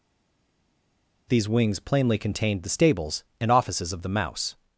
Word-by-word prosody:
These 115 -4 +2
wings 110 -5 +1
plainly 125 -3 +1
contained 105 -2 -2
the - - -6
stables 140 - +2 0.2
and 115 0 0
offices 100 -8 +2
of 90 - -9
the 95 - -8
mouse. 105 +2 -3
105 Hz, 140 wpm, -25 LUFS, 95-120 Hz, 0.2 s, These